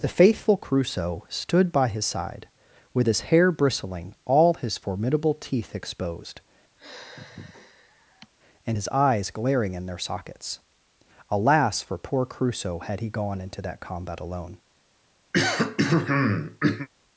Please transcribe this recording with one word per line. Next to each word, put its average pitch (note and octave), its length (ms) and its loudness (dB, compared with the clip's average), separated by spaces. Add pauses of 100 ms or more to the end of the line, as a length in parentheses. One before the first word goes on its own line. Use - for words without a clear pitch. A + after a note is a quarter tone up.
The - 200 2
faithful G#3 360 6
Crusoe F#2 720 -2
stood F3+ 420 2
by C3+ 160 4
his A2 200 -2
side, F2 400 -6 (440)
with B2 140 2
his - 240 0
hair F3 220 6
bristling, F#2+ 640 -2 (100)
all D#3+ 300 6
his - 240 -6
formidable C#3 560 0
teeth C3 400 -6
exposed, E2+ 680 -8 (2250)
and A2+ 120 -2
his G2+ 140 -4
eyes C3 420 2
glaring A2+ 420 0
in F2+ 140 -6
their F2+ 100 -6
sockets. - 640 -10 (680)
Alas A#2 500 2
for - 160 -8
poor C3 300 -2
Crusoe G2 540 -4
had G2+ 200 -6
he A2 80 -4
gone G2+ 320 -4
into F#2 220 -10
that - 180 -8
combat F2 400 -8
alone! F2 380 -10 (2500)